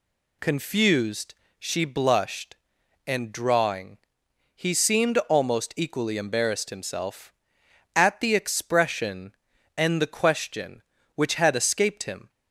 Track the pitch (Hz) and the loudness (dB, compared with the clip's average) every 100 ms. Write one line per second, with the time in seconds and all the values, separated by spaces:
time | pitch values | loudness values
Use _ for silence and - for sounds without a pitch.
0 | _ _ _ _ - 143 - 202 220 151 | _ _ _ _ -4 -4 -2 2 4 4
1 | 110 104 - - _ _ - 170 160 131 | 2 -6 -12 -18 _ _ -6 -4 -2 0
2 | 131 117 95 - - - _ _ _ _ | 2 2 0 -10 -14 -20 _ _ _ _
3 | - 127 117 107 123 120 110 95 95 101 | -6 -6 -6 -4 2 4 2 -2 -10 -20
4 | _ _ _ _ _ _ 180 170 - 220 | _ _ _ _ _ _ -2 0 2 2
5 | 233 233 - 156 127 117 - - 165 131 | 2 0 2 2 2 -2 -4 -6 -6 -4
6 | 113 104 101 113 113 104 - 98 - 92 | -4 -4 -4 -2 0 -2 -6 -10 -8 -6
7 | 95 - - _ _ _ _ _ _ 160 | -6 -8 -20 _ _ _ _ _ _ 4
8 | 185 - 233 208 - - - 170 170 - | 4 2 0 0 0 -6 2 2 2 -2
9 | 107 92 95 _ _ _ _ - 160 165 | -6 -6 -14 _ _ _ _ -2 0 0
10 | 151 - 165 151 - 110 92 92 _ _ | -2 2 0 2 -6 -10 -12 -16 _ _
11 | _ - 151 - 165 123 - - 208 202 | _ -2 -2 2 2 2 -2 0 -2 -2
12 | - 95 - _ _ | -12 -12 -16 _ _